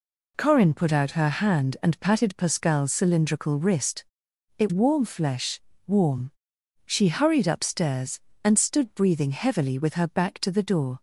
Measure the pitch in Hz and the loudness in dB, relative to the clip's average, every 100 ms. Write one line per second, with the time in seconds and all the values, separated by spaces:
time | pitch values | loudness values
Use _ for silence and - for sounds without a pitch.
0 | _ _ _ - 285 294 180 143 165 151 | _ _ _ -4 2 6 4 2 0 0
1 | 143 165 151 143 208 160 135 - 175 - | 0 0 -2 0 0 2 0 0 -2 0
2 | 180 214 220 - 175 - 170 147 139 - | 0 2 0 -2 -4 0 0 0 0 0
3 | 185 170 151 151 156 143 185 165 - - | 2 2 0 -2 -2 0 0 -2 -4 -8
4 | - _ _ _ _ - 208 175 254 311 | -18 _ _ _ _ -4 -2 2 2 2
5 | 226 - 151 127 - - - - - 202 | -2 -2 -4 -2 -6 -10 -16 -20 -2 0
6 | 165 127 127 _ _ _ _ _ - - | 2 -2 -8 _ _ _ _ _ -8 0
7 | 196 156 302 311 175 147 - - 160 131 | 0 2 2 2 0 -2 -6 -4 -2 -2
8 | 131 - - - 208 214 - 302 247 - | -6 -10 -16 -2 2 2 2 -2 -4 0
9 | 196 160 139 139 254 214 135 131 156 175 | 0 2 -2 -2 -2 0 -2 -2 -4 -2
10 | 170 - 175 - - 185 202 180 131 131 | -2 -2 -4 -4 -4 -4 0 -2 -2 -6